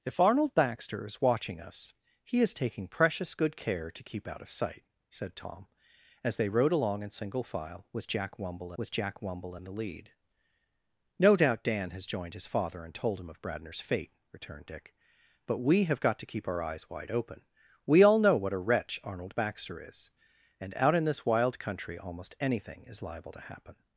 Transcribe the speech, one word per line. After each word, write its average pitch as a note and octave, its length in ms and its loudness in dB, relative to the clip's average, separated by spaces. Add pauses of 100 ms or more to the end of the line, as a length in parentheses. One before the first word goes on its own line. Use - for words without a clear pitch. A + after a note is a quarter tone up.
"If - 160 -2
Arnold B3+ 360 6
Baxter A2+ 500 0
is - 160 -6
watching A2 380 2
us - 340 -4 (300)
he A#3+ 180 0
is A3+ 120 4
taking A2 340 -2
precious - 480 2
good D#3 220 0
care E2 340 -2
to - 120 -18
keep - 240 -8
out - 140 -8
of - 80 -12
sight," - 340 -2 (280)
said - 240 -6
Tom, F2 320 -12 (560)
as A#2 140 0
they G#2+ 120 0
rode A#2+ 220 4
along G#2 320 0
in G2+ 80 -8
single A2+ 320 -4
file, E2+ 500 -8
with A2 140 -6
Jack G2 300 -4
Wumble F2+ 400 -8
with A#2 140 -6
Jack G2+ 300 -4
Wumble F2+ 360 -6
in F2+ 100 -12
the F#2+ 80 -10
lead. G2+ 400 -8 (1040)
"No G3 180 8
doubt C#3 260 4
Dan G2+ 280 -2
has F#2 160 -8
joined F2 260 -6
his F#2 140 -6
father F2+ 360 -2
and E2 100 -14
told G2+ 280 -2
him E2+ 80 -10
of D#2+ 120 -16
Bradner's D#2+ 400 -8
fate," G2 300 -2 (200)
returned - 340 -14
Dick. - 280 -14 (540)
"But A2 120 0
we E3 260 4
have D#3 160 0
got A2+ 180 2
to - 120 -12
keep A2 160 -6
our F2+ 140 -2
eyes D#2+ 280 -6
wide E2 220 -10
open. - 340 -4 (400)
We E3 180 8
all G#3+ 160 8
know G3+ 160 6
what G2 180 0
a G2 40 -2
wretch G2 460 0
Arnold F#2+ 320 -8
Baxter G#2 440 -4
is, - 300 -10 (500)
and F#2+ 160 -8
out D3 200 6
in E3 100 2
this D3+ 200 -2
wild A#2+ 340 4
country F2 400 -6
almost F2 420 -8
anything A2 420 -2
is - 200 -8
liable E2 300 -10
to - 80 -14
happen." - 340 -16 (220)